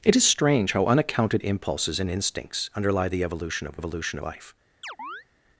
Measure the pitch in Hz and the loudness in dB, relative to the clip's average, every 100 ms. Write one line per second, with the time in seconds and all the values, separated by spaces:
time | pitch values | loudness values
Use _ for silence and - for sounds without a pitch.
0 | 233 233 - - 147 139 95 98 95 135 | 4 4 4 4 4 4 2 2 4 4
1 | 151 - 110 107 98 101 - 71 - 82 | 2 2 2 2 0 -2 -2 -2 -2 -2
2 | 92 92 - - - - - 107 101 98 | -2 -2 -4 -6 -10 -10 -8 -2 0 2
3 | 92 90 87 82 82 - 76 73 82 82 | 0 -2 -2 -4 -6 -6 -8 -8 -8 -6
4 | 80 76 80 - - _ _ _ 1077 - | -6 -8 -10 -12 -20 _ _ _ -18 -14
5 | 1017 1077 _ _ _ | -14 -14 _ _ _